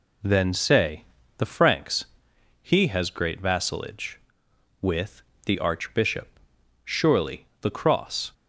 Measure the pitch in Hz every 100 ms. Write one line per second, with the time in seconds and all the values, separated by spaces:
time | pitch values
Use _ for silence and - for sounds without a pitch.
0 | _ _ 101 98 92 90 - 139 80 78
1 | - _ _ - 117 - 165 82 - -
2 | - _ _ _ _ _ - 180 175 95
3 | 87 - 82 - 92 90 - 82 69 -
4 | - - _ _ _ _ _ _ 95 82
5 | 90 - _ _ - 98 85 82 - -
6 | 107 - - _ _ _ _ _ - -
7 | 160 117 73 69 _ _ 107 - 160 131
8 | - - - _